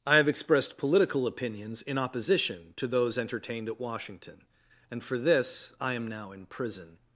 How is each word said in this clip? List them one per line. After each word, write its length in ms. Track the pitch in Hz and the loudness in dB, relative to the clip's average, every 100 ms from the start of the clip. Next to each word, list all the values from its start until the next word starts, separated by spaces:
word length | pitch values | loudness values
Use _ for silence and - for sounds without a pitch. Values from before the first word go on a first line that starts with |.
I 120 | - 151 | 8 6
have 100 | 147 | 6
expressed 520 | 143 - 147 - - | 2 4 4 4 -2
political 480 | 139 185 185 143 123 | 2 4 4 2 -2
opinions 560 | - 120 104 107 113 | -2 -6 -6 -8 -6
in 160 | - 135 | -4 -4
opposition 720 | 127 123 107 185 - 90 82 - | -2 -2 2 2 0 -6 -12 -8
to 100 | 127 | -2
those 320 | 123 120 120 | 2 2 0
entertained 480 | 113 117 - 117 110 | -4 -6 -6 -6 -6
at 120 | 110 | -6
Washington, 640 | 123 113 - 92 - 80 _ _ _ _ _ | -6 -6 -10 -14 -18 -20 _ _ _ _ _
and 140 | 120 | -12
for 140 | - 123 | -4 0
this 560 | 139 151 120 - - - | 4 4 4 0 -2 -6
I 140 | 131 | -4
am 140 | 120 113 | -4 -6
now 240 | 107 101 | -8 -12
in 160 | 98 92 | -16 -16
prison. 500 | - 120 98 82 82 _ | -6 -4 -6 -10 -20 _